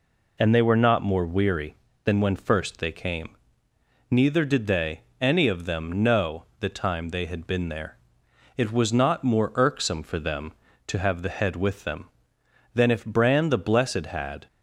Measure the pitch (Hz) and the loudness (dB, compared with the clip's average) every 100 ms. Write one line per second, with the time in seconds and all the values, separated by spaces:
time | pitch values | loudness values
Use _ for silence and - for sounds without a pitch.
0 | _ _ _ _ 110 117 117 113 117 117 | _ _ _ _ 4 4 4 4 4 4
1 | 98 95 85 90 101 85 76 - _ _ | 2 0 0 0 0 0 -6 -14 _ _
2 | - 104 101 95 - 104 - - 85 - | 0 2 2 0 0 0 0 -8 -8 -6
3 | 92 85 76 _ _ _ _ _ _ _ | -8 -8 -10 _ _ _ _ _ _ _
4 | _ 123 139 160 143 135 104 92 80 78 | _ 2 2 0 0 0 0 0 -2 -8
5 | _ _ 127 175 135 87 87 82 82 92 | _ _ 0 2 2 0 -4 -4 -4 0
6 | 113 113 82 80 - _ 98 - 98 85 | 2 2 0 -6 -16 _ -8 -4 -4 -4
7 | 82 90 85 87 82 92 85 78 78 _ | -6 -6 -6 -8 -4 -4 -4 -8 -12 _
8 | _ _ _ _ _ - 110 120 113 120 | _ _ _ _ _ -4 -2 0 0 2
9 | 135 170 131 110 104 - 135 - - 80 | 0 0 0 2 0 2 0 0 -6 -4
10 | 76 87 78 73 78 _ _ _ - 98 | -4 -6 -4 -6 -10 _ _ _ -8 -2
11 | 98 87 87 - 101 85 98 - - 78 | -2 -2 -6 -2 -2 0 -2 -2 -8 -8
12 | - _ _ _ _ _ _ 117 120 113 | -12 _ _ _ _ _ _ 2 2 2
13 | 113 110 117 143 160 120 92 113 127 92 | 0 2 4 4 2 0 2 2 2 -4
14 | 76 80 69 71 - _ | -6 -8 -8 -10 -16 _